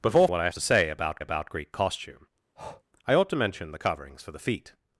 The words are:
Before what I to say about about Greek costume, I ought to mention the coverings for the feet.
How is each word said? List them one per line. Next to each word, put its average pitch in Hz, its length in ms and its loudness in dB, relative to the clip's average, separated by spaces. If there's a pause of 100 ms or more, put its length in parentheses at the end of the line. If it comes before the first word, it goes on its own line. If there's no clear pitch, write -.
Before 147 280 6
what 87 100 0
I 85 140 2
to - 80 -10
say 95 280 4
about 78 300 -4
about 78 300 -6
Greek 78 240 -10
costume, - 540 -4 (800)
I 127 80 4
ought 190 160 2
to 165 60 -2
mention 95 340 -2
the 78 80 -14
coverings 71 420 -4
for - 100 -14
the 73 80 -14
feet. - 360 -6 (240)